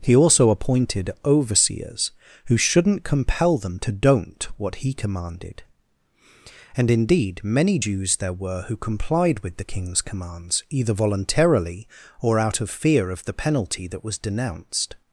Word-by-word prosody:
He 120 Hz, -, +4 dB
also 135 Hz, -4 st, +8 dB
appointed 120 Hz, -3 st, 0 dB
overseers, 140 Hz, -8 st, +3 dB, 0.4 s
who 120 Hz, -, +3 dB
shouldn't 185 Hz, -, +3 dB
compel 160 Hz, +4 st, +1 dB
them 95 Hz, -6 st, -8 dB
to 120 Hz, -, -4 dB
don't 125 Hz, +5 st, +1 dB
what -, -, -6 dB
he 135 Hz, 0 st, -4 dB
commanded. 90 Hz, -7 st, -9 dB, 1.1 s
And 120 Hz, -2 st, +1 dB
indeed 115 Hz, -, +2 dB
many 150 Hz, -, +2 dB
Jews 95 Hz, -, 0 dB
there 95 Hz, -3 st, -5 dB
were 95 Hz, 0 st, -7 dB
who 110 Hz, +3 st, -7 dB
complied 155 Hz, -, -1 dB
with 90 Hz, -1 st, -10 dB
the 100 Hz, -, -9 dB
king's 90 Hz, -3 st, -2 dB
commands, 85 Hz, -3 st, -5 dB
either 125 Hz, -5 st, -1 dB
voluntarily, 105 Hz, -, +1 dB, 0.3 s
or 115 Hz, -2 st, +2 dB
out 110 Hz, -2 st, 0 dB
of 110 Hz, -, -4 dB
fear 150 Hz, -12 st, +1 dB
of 90 Hz, -, -9 dB
the -, -, -6 dB
penalty 120 Hz, -, -3 dB
that 95 Hz, +4 st, -12 dB
was 110 Hz, -3 st, -5 dB
denounced. 110 Hz, -6 st, -4 dB
110 Hz, 145 wpm, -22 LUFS, 95-135 Hz, 1.1 s, also